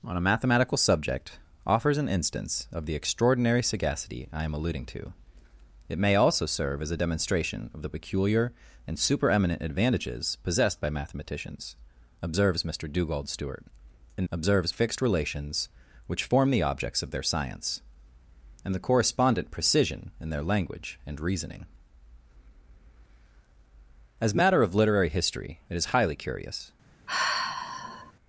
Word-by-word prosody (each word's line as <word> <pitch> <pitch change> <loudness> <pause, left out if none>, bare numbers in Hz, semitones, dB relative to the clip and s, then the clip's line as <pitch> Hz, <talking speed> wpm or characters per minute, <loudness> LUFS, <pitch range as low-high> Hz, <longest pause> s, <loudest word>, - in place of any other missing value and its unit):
on 90 - -5
a - - -2
mathematical 130 +7 +3
subject 80 - +2 0.3
offers 115 +8 +3
an 150 - -1
instance 90 -5 -1
of 80 -2 -7
the 80 - -4
extraordinary 120 - +3
sagacity 65 - -2
I 80 +1 -5
am 75 -1 -4
alluding 75 -4 -4
to; - - -12 0.8
it - - -5
may 100 +1 +4
also 105 - +5
serve 70 +1 -1
as 80 0 -5
a 85 - -2
demonstration 85 -1 -1
of - - -13
the - - -6
peculiar 100 +9 0 0.3
and - - -6
supereminent 95 -5 +3
advantages 70 -5 -1
possessed - - +1
by 75 - -1
mathematicians, 75 -1 -8 0.5
observes 85 +2 +2
Mister 80 -1 -6
Dugald 75 -3 -3
Stewart, - - -6 0.5
in 95 - -2
observes 90 +2 +2
fixed 115 +4 -1
relations, 75 - -1 0.4
which - - -2
form 135 +2 +4
the 125 -5 +3
objects - - -1
of - - -9
their - - -5
science, - - -2 0.8
and 95 +2 -3
the 95 - -4
correspondent 125 +1 +3
precision - - +2
in 80 - -9
their 75 -2 -4
language 95 0 -3
and 75 0 -10
reasoning: 90 +1 -4 2.5
as 110 -2 +1
matter 185 +5 +6
of 100 -5 +1
literary 105 -5 +4
history 80 +1 -2
it 85 - -6
is 85 - -1
highly - - +3
curious. - - -8
90 Hz, 135 wpm, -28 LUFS, 80-110 Hz, 2.5 s, matter